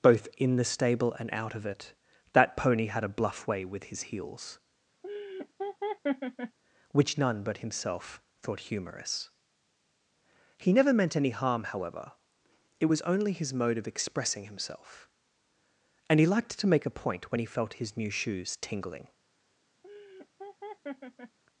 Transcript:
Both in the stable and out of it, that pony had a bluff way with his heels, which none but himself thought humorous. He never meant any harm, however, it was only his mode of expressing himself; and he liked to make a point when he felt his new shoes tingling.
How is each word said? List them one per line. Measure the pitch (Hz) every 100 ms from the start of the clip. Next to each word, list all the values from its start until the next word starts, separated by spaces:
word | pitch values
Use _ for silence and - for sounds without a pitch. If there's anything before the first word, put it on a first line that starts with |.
Both | 127 117 - -
in | 131
the | 127
stable | 120 - 123 120 120 -
and | 113
out | 110 110
of | 110
it, | 104 98 - _ _ _ _
that | 131 127 -
pony | 135 113 110
had | 110
a | 104
bluff | 104 107 -
way | - 101
with | 92 98
his | - 104
heels, | - 101 - - - - _ _ _ _ 381 415 403 381 - _ 392 381 415 403 285 269 247 - 247 _ _ _ _
which | 143 139 -
none | 131 107
but | 101 98
himself | 113 - 104 87 - - _ _
thought | - 101
humorous. | - 104 85 - - - - _ _ _ _ _ _ _ _ _ _ _ _ _
He | 180
never | 214 277
meant | 233 175 156
any | 139
harm, | 113 131 117
however, | 104 101 85 82 - - _ _ _ _ _ _
it |
was | 160 156
only | - 190 208
his | 175 143
mode | 127 120 117
of | 110
expressing | - - - 127 104
himself; | 101 101 - - - - - _ _ _ _ _ _ _ _ _ _
and | 156
he | 160
liked | 208 - -
to | 196
make | 156
a | 135
point | - - 90 -
when | 117
he | 113
felt | - 107
his | - 110 117
new | 107
shoes | - - 95 87 -
tingling. | - 104 92 80 - _ _ _ _ _ _ _ 381 415 403 381 - _ 403 - 403 415 285 269 254 - 240 _ _ _